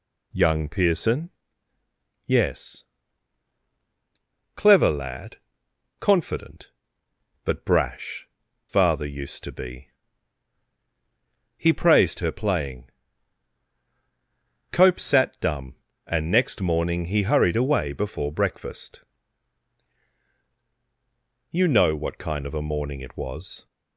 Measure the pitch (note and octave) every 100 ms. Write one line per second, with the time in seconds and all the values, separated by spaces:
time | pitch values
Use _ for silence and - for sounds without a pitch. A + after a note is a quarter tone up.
0 | _ _ _ F#2+ E2+ D#2 D2+ - F2 D#2+
1 | A2+ C3 E3+ _ _ _ _ _ _ _
2 | _ _ - B2+ D#2 C2 - - _ _
3 | _ _ _ _ _ _ _ _ _ _
4 | _ _ _ _ _ - G#3 F#3+ G#2 D2
5 | C2 B1+ G2 - _ _ _ _ _ _
6 | - F#3+ - D2+ D2 C#2+ - _ _ _
7 | _ _ _ _ - D#2 - E2+ C2 -
8 | - - - _ _ _ _ G2+ F2+ D2+
9 | D2 C#2 C#2 - - C2+ B1+ B1+ - _
10 | _ _ _ _ _ _ _ _ _ _
11 | _ _ _ _ _ _ E3 D#3 E3+ D3
12 | F2 - E2+ - G#2 F2+ C#2+ B1+ B1 _
13 | _ _ _ _ _ _ _ _ _ _
14 | _ _ _ _ _ _ _ - F#3 F3+
15 | - C3+ - _ E2 D2 C2 - _ _
16 | - D#2+ D#2 G#2+ B2 - F2 E2 E2+ F2
17 | E2+ G#2 F#2 C#3 F#2+ G2+ C3 C3 D2 C#2+
18 | G#2 - D2 D#2 G2 - - - - -
19 | _ _ _ _ _ _ _ _ _ _
20 | _ _ _ _ _ _ _ _ _ _
21 | _ _ _ _ _ E3+ F3+ A#2 E2+ D#2
22 | D2 - E2 D2+ C#2+ D2+ D2+ D2+ D2 C#2
23 | C2 - C2 C2 - - _ _ _